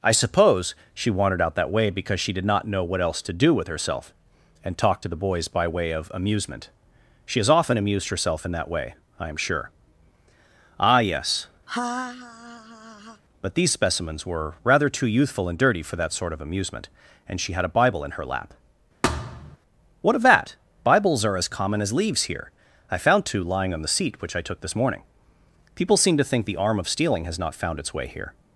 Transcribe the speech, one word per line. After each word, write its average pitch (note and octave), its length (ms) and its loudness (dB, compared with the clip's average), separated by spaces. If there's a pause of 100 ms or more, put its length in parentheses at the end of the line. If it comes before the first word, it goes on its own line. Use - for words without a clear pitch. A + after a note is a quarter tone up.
I A2+ 80 6
suppose A#2 600 4 (200)
she - 180 -2
wandered F#2+ 300 2
out D#2+ 140 0
that D#2+ 160 -2
way A2 180 2
because F#2 300 -2
she - 140 -4
did F#2 120 -4
not G#2 220 2
know G2 160 -2
what F2+ 180 -2
else E2+ 200 -2
to G2 120 -8
do C3 200 4
with F2+ 140 4
herself, D2 460 -6 (500)
and F2+ 140 -6
talked G2 280 2
to G2 60 -6
the E2+ 80 -6
boys F2+ 320 -2
by F2 180 0
way E2+ 240 -2
of D#2+ 240 -6
amusement. F#2+ 540 -4 (560)
She - 140 -2
has G#2 100 2
often D3+ 280 4
amused G2+ 320 0
herself F2 360 -2
in F2+ 80 -4
that D#2+ 160 -6
way, D2+ 260 -6 (240)
I D#2+ 100 -6
am D2+ 80 -8
sure." - 340 -4 (1080)
"Ah, A#2+ 200 6
yes; F2+ 500 -2 (1900)
but - 120 -6
these F3 180 4
specimens E2+ 540 -2
were D#2+ 380 -4
rather C#3+ 260 6
too - 160 -2
youthful A2+ 420 2
and E2+ 80 -2
dirty G#2 280 2
for - 140 -8
that E2 140 -2
sort E2+ 220 -6
of D2+ 80 -10
amusement, D#2+ 480 -6 (380)
and F#2+ 120 -6
she - 120 -6
had F2+ 120 0
a F#2 140 0
Bible A#2 260 2
in C#2+ 80 -8
her C#2+ 140 -10
lap." B1+ 280 -8 (1500)
"What A3 140 2
of A#3+ 60 -2
that! - 340 4 (280)
Bibles D#3 420 4
are G2+ 100 2
as F2+ 140 -2
common G#2 320 -2
as G2+ 100 -2
leaves F3+ 320 0
here. - 260 -8 (400)
I - 60 -2
found F#3+ 300 4
two F#2+ 180 -2
lying F#2 300 0
on D#2+ 80 -4
the D#2 60 -6
seat - 340 -2
which E2+ 140 -8
I F2 60 -2
took - 200 -10
this - 140 -8
morning. B2 260 -2 (760)
People F#3 220 4
seem F3 180 4
to C#3+ 80 2
think A#2 220 0
the G#2 100 -4
arm G#2 240 0
of - 80 -6
stealing A#2+ 380 0
has E2 120 -6
not D#2+ 160 -4
found E2 240 -4
its D2+ 140 -8
way C2 160 -6
here." - 240 -12 (240)